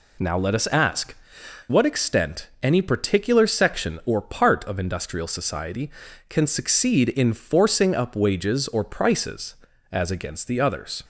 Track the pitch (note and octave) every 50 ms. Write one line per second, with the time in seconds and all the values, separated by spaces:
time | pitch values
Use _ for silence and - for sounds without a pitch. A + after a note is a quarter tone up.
0 | _ _ _ - F#2 F2 F2 F#2 F#2+ G2 G#2 A2 - - A#2+ D3+ D3+ G2 - -
1 | - - - - - _ - - - - - - - - B2 F#3+ A#3+ D4+ D4 -
2 | - - - G#2 E2 D2 D#2 - - - - - - B2+ D#3+ F#3+ F#3+ - B2+ -
3 | - - - G#3 G3+ - A#3+ A#3 A3 G#3+ - - G3 E3 - - - E2 D#2 -
4 | - B2 A2+ G#2 - - - - A#3+ A#3+ B2 - - - G2+ F#2+ F#2 F#2 F2+ F2
5 | - - - E2+ E2 E2 - - - - - D2+ D#2+ E2 F#2 A2+ C#3+ D3 - -
6 | - - - - _ _ - E3 D#3 C#3 - - C#3 - - - - B3+ A#3 D3
7 | B2 A2+ - C#3 B2+ A#2 G#2+ - - - - E3+ G3+ A3 - - G3 F#3+ F3+ -
8 | B2 - - G#2+ G2+ G#2 G2 F2 F#2 G2+ A#2 C#3 C#3 - - A2+ G2+ - - -
9 | - - G3+ - - - G1+ - - - - _ - _ _ _ _ _ - F#2+
10 | F2 E2+ F#2+ F2 - C#2+ D2+ - - - B2 A#2+ C#3 C3+ F#2+ C#2 - - - -
11 | -